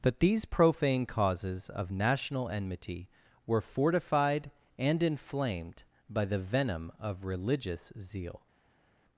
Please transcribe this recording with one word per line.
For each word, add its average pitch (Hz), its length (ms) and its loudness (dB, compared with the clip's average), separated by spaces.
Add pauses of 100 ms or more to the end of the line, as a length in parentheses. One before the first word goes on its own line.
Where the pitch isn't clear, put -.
But 127 180 2
these 214 260 6
profane 143 600 4
causes 92 640 0
of 95 220 -6
national 123 580 0
enmity 90 580 -6 (380)
were 113 160 2
fortified 147 880 0 (260)
and 156 260 2
inflamed 135 800 -4 (260)
by 104 160 0
the 98 140 -2
venom 92 600 -2
of 98 260 -8
religious 95 760 -4
zeal. 92 420 -10 (760)